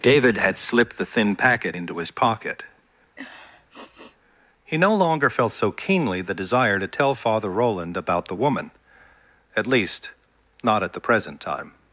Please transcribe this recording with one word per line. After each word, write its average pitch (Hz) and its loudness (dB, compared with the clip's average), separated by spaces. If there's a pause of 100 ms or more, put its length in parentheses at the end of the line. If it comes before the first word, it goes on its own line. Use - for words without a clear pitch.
David 123 6
had 95 2
slipped - 2
the 95 -4
thin 104 0
packet 120 0
into 90 -8
his 85 -4
pocket. - -2 (2000)
He 156 -6
no 190 4
longer 160 2
felt 117 0
so 104 0
keenly 135 0
the 92 -6
desire 101 0
to 95 -4
tell 139 0
Father 110 0
Roland 92 -2
about 87 -2
the 92 -6
woman 117 -2 (840)
at 107 -2
least 120 0 (540)
not 107 2
at 85 -6
the - -8
present 95 0
time. - -8 (180)